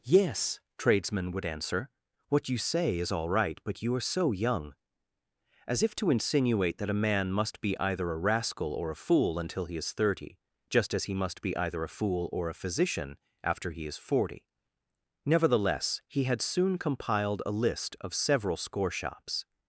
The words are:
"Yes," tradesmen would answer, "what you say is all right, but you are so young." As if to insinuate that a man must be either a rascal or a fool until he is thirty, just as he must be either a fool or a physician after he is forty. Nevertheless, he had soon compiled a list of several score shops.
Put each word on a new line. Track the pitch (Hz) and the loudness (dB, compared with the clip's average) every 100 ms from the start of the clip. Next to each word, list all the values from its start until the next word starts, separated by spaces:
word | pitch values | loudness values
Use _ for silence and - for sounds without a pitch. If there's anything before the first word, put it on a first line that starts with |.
"Yes," | 120 180 180 104 - - _ - | 6 4 4 -2 -4 -6 _ 0
tradesmen | 127 104 - 101 90 | 4 4 2 -2 -2
would | 90 | -4
answer, | 87 78 - 92 123 _ _ _ _ | -4 -6 -2 -2 -4 _ _ _ _
"what | 147 - | -2 0
you | 120 | -4
say | - 170 160 87 | -2 0 0 0
is | 87 | 0
all | 90 82 | -2 0
right, | 101 92 80 | 2 0 -2
but | - 98 | -8 -4
you | 117 | -2
are | 123 - | -2 -2
so | 185 165 | 0 0
young." | 95 113 107 73 - _ _ _ _ _ _ _ _ - | 2 0 0 -4 -14 _ _ _ _ _ _ _ _ -6
As | 123 | 0
if | 220 | 0
to | - 196 | 0 2
insinuate | 120 - 147 123 110 90 - | 2 2 2 4 4 2 0
that | 101 | -2
a | 104 | 2
man | 107 101 95 | 2 2 0
must | 98 107 - | 0 -2 -2
be | 104 92 | -4 0
either | 95 92 87 | -2 0 -2
a | 82 | 0
rascal | 95 113 110 - 80 | 2 2 -2 -4 -4
or | 73 82 | -2 -4
a | |
fool | 78 - 165 101 82 | -6 2 4 4 0
until | 82 - | -4 -4
he | 85 82 | -4 -4
is | - | -6
thirty, | - 107 95 71 - _ _ _ | 0 0 0 -8 -16 _ _ _
just | 123 104 | 0 2
as | 98 | -2
he | - | -2
must | 98 92 - | -2 -2 -2
be | 95 | -4
either | - 87 82 | 0 -2 -2
a | 80 | -6
fool | - 107 90 85 | -2 0 0 -2
or | - 85 | -2 -4
a | 80 | -4
physician | 92 90 180 - 71 71 _ _ | -6 0 0 0 -6 -10 _ _
after | 85 85 90 | -2 -2 -4
he | 80 | -6
is | 78 - | -8 -8
forty. | - 135 95 - _ _ _ _ _ _ _ _ - | 0 0 0 -4 _ _ _ _ _ _ _ _ 2
Nevertheless, | 160 156 120 98 71 - - _ | 4 6 4 4 0 -4 -6 _
he | 139 | -2
had | 131 120 | 0 0
soon | - - 185 180 | -2 0 0 0
compiled | 156 135 - 104 104 101 | -2 -2 0 0 2 0
a | - | -2
list | 104 117 - - - | 0 0 0 -8 -8
of | 92 | -8
several | - - 139 101 82 | -4 0 2 2 -2
score | - 101 95 | -4 -2 -2
shops. | - 76 - - - - _ | -2 -6 -8 -8 -8 -8 _